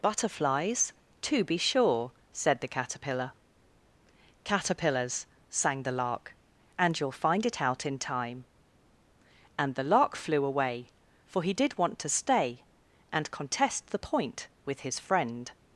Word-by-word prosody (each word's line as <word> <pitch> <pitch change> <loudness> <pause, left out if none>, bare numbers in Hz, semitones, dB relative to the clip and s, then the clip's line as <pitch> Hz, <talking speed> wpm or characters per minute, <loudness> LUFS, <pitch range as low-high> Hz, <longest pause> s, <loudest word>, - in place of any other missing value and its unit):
"Butterflies, 200 - +2 0.3
to 285 -9 +2
be 165 -2 0
sure," 130 - +4 0.2
said - - +2
the - - -4
Caterpillar. 130 -2 -4 1.1
"Caterpillars!" 155 -10 0 0.2
sang 135 -1 +1
the 130 - -2
Lark; 125 -1 -3 0.4
"and 175 -3 +3
you'll 145 -3 -1
find 165 - +2
it 235 -9 -1
out 130 +2 +1
in 135 -2 -3
time;" 125 -1 -4 1.1
and 140 -3 0
the 135 - -2
Lark 140 - +5
flew 150 -3 +1
away, 130 -3 -1 0.4
for 185 - -2
he 195 +3 +1
did 275 +6 +1
want 175 -2 +1
to 150 - -5
stay 145 - +2 0.5
and 155 -2 -1
contest 265 - 0
the - - -3
point - - -3 0.2
with 140 0 -5
his 130 -3 -3
friend. 125 -10 0
145 Hz, 135 wpm, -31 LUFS, 130-185 Hz, 1.1 s, Lark